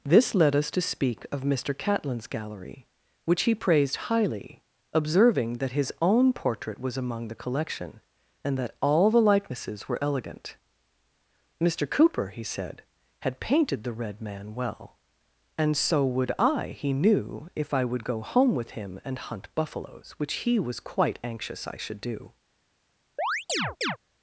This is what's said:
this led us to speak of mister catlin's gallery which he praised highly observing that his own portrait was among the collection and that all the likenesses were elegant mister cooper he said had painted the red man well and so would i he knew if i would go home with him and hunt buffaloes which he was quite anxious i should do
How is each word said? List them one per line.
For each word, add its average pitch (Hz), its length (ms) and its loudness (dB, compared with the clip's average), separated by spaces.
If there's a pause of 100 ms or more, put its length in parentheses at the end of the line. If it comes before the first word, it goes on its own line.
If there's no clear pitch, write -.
this 175 300 6
led 151 220 6
us 147 160 0
to - 100 -2
speak - 500 -2
of 127 140 -4
mister 139 300 0
catlin's 135 520 -2
gallery 104 600 -8 (400)
which 170 160 2
he 226 120 4
praised 151 540 2
highly 196 540 -2 (320)
observing 151 640 4
that 131 140 -2
his 135 280 0
own 240 320 6
portrait - 480 -4
was 123 160 -4
among 120 320 -4
the 110 120 -10
collection 123 600 -4 (420)
and 139 140 0
that 127 240 -4
all 156 300 4
the 233 100 6
likenesses 202 720 0
were 123 120 0
elegant 143 540 -4 (1040)
mister 165 260 0
cooper 135 420 2
he 113 160 -10
said - 360 -8 (400)
had 131 200 -4
painted 226 440 0
the 120 80 -4
red 110 300 -6
man 104 320 -8
well 120 420 -8 (600)
and 151 180 2
so 143 300 2
would 127 320 0
i 208 380 0
he 139 180 -2
knew 135 640 2
if 151 180 -2
i 131 100 2
would 120 200 -2
go 113 180 -2
home 247 320 4
with 120 180 -2
him 95 320 -8
and 131 140 -6
hunt - 380 -10
buffaloes - 640 -6
which - 280 -6
he 240 140 2
was 123 200 -4
quite - 440 0
anxious 113 420 -8
i - 100 -8
should 107 240 -8
do 104 340 -8 (1900)